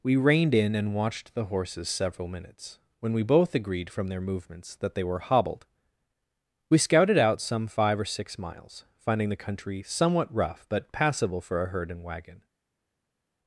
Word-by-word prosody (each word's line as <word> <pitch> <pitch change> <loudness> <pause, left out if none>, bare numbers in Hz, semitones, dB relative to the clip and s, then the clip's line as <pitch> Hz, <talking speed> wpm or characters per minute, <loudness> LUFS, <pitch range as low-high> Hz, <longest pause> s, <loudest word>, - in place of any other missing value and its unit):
We 130 +1 +3
reined 150 +1 +5
in 105 -1 +4
and 105 -1 -1
watched 110 +1 -4
the 120 -2 -2
horses 90 -3 -5
several 90 -1 -3
minutes, 90 0 -13 0.2
when 115 0 -2
we 115 - +1
both 165 +10 +5
agreed 95 -4 -3
from 105 -3 -5
their 95 -1 -6
movements 90 -2 -8
that 100 - -5
they 95 - -2
were 90 0 -3
hobbled. - - +1 1.0
We 160 - +8
scouted 175 +7 +6
out 110 0 +4
some 110 -1 -3
five 105 0 +1
or 105 - -2
six - - -6
miles, - - -13
finding 110 -2 -1
the 100 - -2
country 100 -1 -8
somewhat 170 - +1
rough, - - -2
but - - -3
passable 125 -12 0
for 85 - -4
a 90 - -3
herd 90 -2 -6
and 85 -1 -12
wagon. 85 0 -12
105 Hz, 180 wpm, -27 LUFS, 90-115 Hz, 1.0 s, We